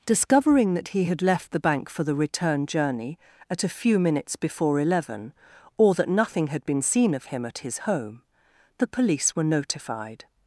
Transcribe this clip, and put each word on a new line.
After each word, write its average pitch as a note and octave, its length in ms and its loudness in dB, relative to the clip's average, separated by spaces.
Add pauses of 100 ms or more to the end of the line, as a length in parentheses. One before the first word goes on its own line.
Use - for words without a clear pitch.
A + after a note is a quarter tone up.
Discovering C4+ 680 4
that - 160 -2
he F#3+ 160 0
had E3+ 180 -2
left F#3 300 0
the E3 80 -2
bank D3 300 0
for - 140 -4
the C#3+ 120 -2
return D3 500 -2
journey C#3 520 -4 (320)
at F3+ 140 -4
a F#3 40 -2
few G#3+ 320 2
minutes D#3+ 380 0
before D3+ 420 0
eleven, C#3 540 -2 (420)
or G#3 180 6
that F3 140 0
nothing F#3 400 0
had C#3+ 160 -6
been C#3 180 0
seen A#3 320 2
of C3 120 -6
him B2 180 -6
at A#2 160 -10
his A#2+ 200 -10
home, B2 440 -6 (560)
the B3 80 0
police G#3 480 0
were E3 100 0
notified. B2+ 800 -4 (200)